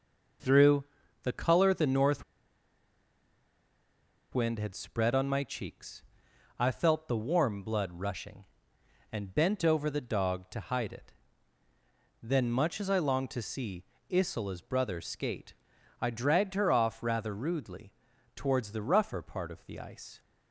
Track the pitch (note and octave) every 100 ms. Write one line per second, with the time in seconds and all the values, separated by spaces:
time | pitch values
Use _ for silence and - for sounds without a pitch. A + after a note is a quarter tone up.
0 | _ _ _ _ B2+ C#3 C#3+ C#3+ - _
1 | _ _ - - - F3 F#3+ F#3 D3 C3+
2 | C#3 D3 - _ _ _ _ _ _ _
3 | _ _ _ _ _ _ _ _ _ _
4 | _ _ _ B2+ A#2 A2 G#2+ - - -
5 | A2+ C3 C#3 C#3 C#3+ - F#2 - - -
6 | - _ _ _ _ - B2 - E3 D#3
7 | - A#2 A2+ F3 C3 G2+ G2+ A2 F#2+ F2
8 | G2+ G2 G2 G2 F#2+ _ _ _ _ _
9 | _ G#2+ G2 A#2+ F3 G#3 E3 D#3 D3 C#3+
10 | B2 G#2+ F#2 F#2 F#2 A2+ - B2+ A2 -
11 | - _ _ _ _ _ _ _ _ _
12 | _ _ A2+ C3+ A#2+ A#2+ D#3+ - G3 F#3+
13 | D3 C3 C3 B2 - - A#2 F2+ - _
14 | _ F#3 F#3 - G2+ F2+ _ B2+ A2+ F2
15 | - - C3 F#2+ - - _ _ _ _
16 | B2 A2+ C3 E3 G3+ F#3+ G3 B2 A2+ -
17 | A#2 A2+ G#2+ G2+ C#3+ E3+ G#2+ F2+ - _
18 | _ _ _ - C#3 C3 G#2 G#2+ G#2+ F#3+
19 | - F2+ - - E2+ E2 - F#2 F2+ G#2+
20 | - - _ _ _